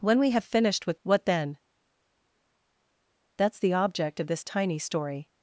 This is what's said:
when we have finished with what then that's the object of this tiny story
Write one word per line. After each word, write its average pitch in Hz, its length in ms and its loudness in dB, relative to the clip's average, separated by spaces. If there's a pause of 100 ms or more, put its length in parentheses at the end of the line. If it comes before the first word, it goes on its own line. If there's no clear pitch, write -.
when 220 180 4
we 277 120 4
have 233 120 0
finished 226 440 0
with 170 160 -2
what 196 240 2
then 151 320 -2 (1800)
that's 202 220 0
the 180 160 2
object 175 440 -2
of 160 80 -4
this 160 160 -4
tiny 190 360 -4
story 147 500 -6 (140)